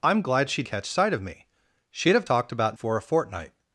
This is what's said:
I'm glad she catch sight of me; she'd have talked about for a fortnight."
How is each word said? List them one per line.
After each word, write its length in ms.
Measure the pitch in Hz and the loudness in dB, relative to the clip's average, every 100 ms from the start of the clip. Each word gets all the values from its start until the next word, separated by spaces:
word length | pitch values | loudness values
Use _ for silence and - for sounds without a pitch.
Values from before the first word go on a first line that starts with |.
I'm 180 | 156 214 | 4 2
glad 280 | 156 127 135 | 2 2 2
she 140 | - | -2
catch 240 | 127 104 - | -4 -6 -2
sight 240 | - 208 | 0 0
of 100 | 143 | 0
me; 240 | 95 - _ _ _ _ _ | -6 -12 _ _ _ _ _
she'd 240 | - 165 | -2 2
have 100 | 220 | 2
talked 280 | - 123 - | 2 0 0
about 280 | 117 110 | -2 -2
for 240 | 110 113 110 | -2 -4 -4
a 40 | |
fortnight." 520 | - 160 107 95 76 _ _ | 0 -2 -2 -10 -12 _ _